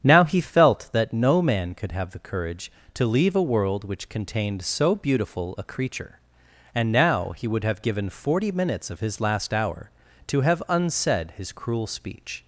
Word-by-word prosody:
Now 150 +6 +10
he 175 +2 +2
felt 165 +1 +5
that 115 -1 +1
no 130 +10 +4
man 95 - 0
could 105 -1 -8
have 95 +1 -5
the - - -13
courage 85 -1 -7 0.2
to 125 - +1
leave 140 - +3
a 195 - +4
world 100 - 0
which 100 -1 -8
contained 105 -3 -4
so 165 +7 +2
beautiful 130 - -2
a - - -6
creature; 130 +3 -7 0.5
and 115 -1 0
now 165 +6 +4
he 115 - -6
would 110 -1 -2
have 110 -2 -1
given 105 -4 -2
forty 185 - -1
minutes 180 -1 -2
of - - -11
his 110 -2 -4
last 105 -2 -1
hour 110 -1 -2 0.4
to 140 - 0
have 165 +5 +2
unsaid 170 - +1
his 95 -1 -9
cruel 115 -2 -4
speech. - - -9
115 Hz, 185 wpm, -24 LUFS, 100-150 Hz, 0.5 s, Now